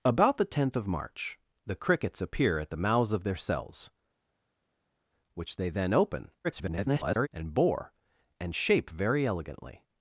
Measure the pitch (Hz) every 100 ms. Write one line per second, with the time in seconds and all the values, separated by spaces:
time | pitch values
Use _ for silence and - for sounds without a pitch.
0 | - 120 226 285 403 147 135 127 101 82
1 | - - - - _ _ - 95 - 175
2 | 92 - 90 - 120 78 76 78 101 117
3 | 113 107 98 90 - 76 - - - _
4 | _ _ _ _ _ _ _ _ _ _
5 | _ _ _ - 85 - 90 87 92 117
6 | 208 69 - _ 170 - - 85 185 143
7 | 131 110 143 80 80 78 170 85 - _
8 | _ _ _ _ 87 - - 196 - 80
9 | 101 143 135 90 76 65 62 - _ _